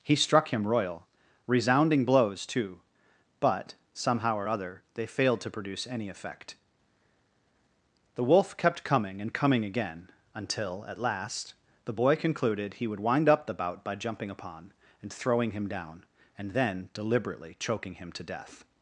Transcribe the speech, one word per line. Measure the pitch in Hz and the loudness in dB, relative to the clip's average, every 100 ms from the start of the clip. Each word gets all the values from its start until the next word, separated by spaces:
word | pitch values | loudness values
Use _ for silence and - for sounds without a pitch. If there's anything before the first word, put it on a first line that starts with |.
He | - | 2
struck | 147 - 156 156 | 2 6 4 4
him | 117 104 | -2 2
royal, | 117 92 85 - _ _ _ | 2 0 -6 -14 _ _ _
resounding | - 123 110 131 160 151 | 0 2 4 4 6 4
blows, | 120 131 107 95 | 6 6 6 0
too, | - 131 101 90 _ _ _ _ _ _ | -4 -4 -4 -8 _ _ _ _ _ _
but, | 135 95 - - _ | 2 2 -4 -20 _
somehow | - 135 117 113 | -4 0 0 0
or | 107 101 | 0 -2
other, | 110 90 95 _ | -4 -4 -10 _
they | - 110 | -8 -6
failed | - 131 117 | 2 2 2
to | 110 | -2
produce | 110 98 95 123 | -8 -8 -8 -6
any | 123 101 | -6 -8
effect. | 87 90 71 - - _ _ _ _ _ _ _ _ _ _ _ _ _ _ _ - | -10 -12 -12 -16 -20 _ _ _ _ _ _ _ _ _ _ _ _ _ _ _ -4
The | |
wolf | 123 180 - - | 6 6 6 2
kept | 170 - | 2 2
coming | - 135 98 98 | 0 0 0 -6
and | 104 | -6
coming | - 143 127 | 0 4 4
again, | 104 107 98 82 92 _ _ | 2 -2 -4 -8 -16 _ _
until, | 110 98 - 101 92 113 | -12 -6 -4 -4 -6 -10
at | 98 | -4
last, | 120 98 101 - - _ _ _ - | -2 -2 -6 -10 -12 _ _ _ -8
the | |
boy | 107 127 156 | 2 4 4
concluded | 165 156 123 104 104 | 0 0 0 0 -4
he | - 117 | -4 -6
would | 101 | -2
wind | 107 135 156 | 2 4 6
up | 151 - | 4 2
the | |
bout | 95 90 90 | -4 -4 -4
by | 104 101 | -8 -6
jumping | 117 107 104 | -6 -6 -10
upon, | 95 95 82 90 _ _ _ | -10 -12 -14 -20 _ _ _
and | 104 | -16
throwing | - 131 120 117 | -4 0 2 0
him | 101 101 | -4 -6
down, | 98 80 80 _ _ _ - | -6 -8 -16 _ _ _ -10
and | 101 | -4
then | 104 120 92 95 | 0 0 -2 -8
deliberately | - 107 120 101 82 82 87 | -8 0 0 0 -8 -14 -10
choking | - 110 95 90 | -4 -4 -6 -12
him | 87 | -14
to | - | -12
death. | 85 82 - - - _ | -10 -10 -12 -20 -20 _